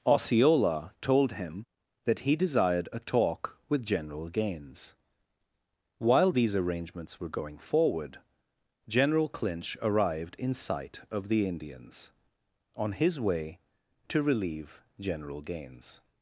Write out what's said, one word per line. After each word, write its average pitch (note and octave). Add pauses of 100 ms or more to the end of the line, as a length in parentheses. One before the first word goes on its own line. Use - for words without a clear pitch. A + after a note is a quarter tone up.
Osceola A#2
told C3+
him F2+ (420)
that A2+
he C#3
desired G#2
a A#2
talk -
with C3+
General D#2+
Gaines. E2+ (1000)
While C#3
these A#2
arrangements E2+
were E2+
going D2+
forward, F#2+ (680)
General D3
Clinch F2
arrived F#2
in B2+
sight -
of G2+
the G#2+
Indians, D2 (640)
on G#2+
his D#3
way E2+ (500)
to D3+
relieve F#2 (180)
General D2+
Gaines. C#2+ (220)